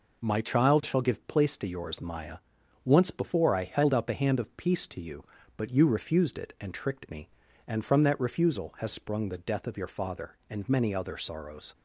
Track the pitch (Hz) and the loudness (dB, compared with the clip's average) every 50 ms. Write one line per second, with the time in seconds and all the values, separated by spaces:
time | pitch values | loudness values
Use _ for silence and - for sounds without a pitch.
0 | _ _ _ _ - 110 104 110 110 - - 120 123 139 147 156 147 - - 131 | _ _ _ _ -2 0 0 0 -2 0 2 4 4 6 4 4 2 0 -2 0
1 | 120 131 110 - _ - - 156 147 147 - - - 92 90 87 85 80 80 - | 2 0 -2 -2 _ -2 2 2 2 2 2 -2 -4 -6 -6 -6 -6 -6 -6 -6
2 | 87 87 82 82 80 80 80 - _ _ _ _ _ _ _ _ _ 127 135 170 | -6 -8 -6 -8 -8 -10 -12 -14 _ _ _ _ _ _ _ _ _ 6 6 6
3 | 185 - - - 117 - - 170 165 139 101 92 92 - - - 147 147 135 120 | 6 4 -2 -4 -6 -2 0 2 4 4 2 2 -2 -2 0 2 4 4 4 2
4 | - - 104 - 139 139 131 123 107 - _ - - 175 185 - - - - - | 0 -2 -4 0 0 2 2 0 -2 -6 _ -6 -2 0 0 0 0 -4 -4 -10
5 | 85 82 73 73 - _ - - - _ _ - 107 - 123 131 165 151 113 101 | -10 -10 -10 -12 -14 _ -20 -20 -20 _ _ -8 -8 0 4 4 6 6 4 0
6 | - - 160 175 180 131 - - - - - _ 107 95 90 - - 139 135 _ | 0 0 2 2 2 2 -2 -8 -12 -12 -12 _ -10 -10 -10 -4 -6 -6 -6 _
7 | - - - 76 78 _ _ _ _ _ _ _ _ - 113 110 107 - 139 143 | -12 -12 -12 -12 -12 _ _ _ _ _ _ _ _ -6 -6 -4 0 2 4 4
8 | 151 143 147 - 131 120 - - 170 170 135 107 82 76 - - 113 110 - - | 4 4 2 0 -2 -4 0 0 0 0 0 -2 -6 -8 -8 -4 -2 -2 -2 -2
9 | _ - 104 107 110 95 92 90 - - 107 101 - 120 101 104 92 - - - | _ -4 -4 -4 -2 -4 -6 -6 -4 -4 -4 -4 -4 -8 -6 -6 -8 -8 -6 -6
10 | 95 92 90 85 82 - - _ _ _ 110 104 98 120 135 131 120 107 98 95 | -6 -6 -6 -8 -10 -12 -14 _ _ _ -8 -8 -2 0 0 0 0 0 -2 -4
11 | 90 92 80 - - - 82 78 73 73 76 76 - - - _ | -4 -6 -4 -2 -2 -2 -2 -6 -10 -12 -12 -8 -8 -10 -8 _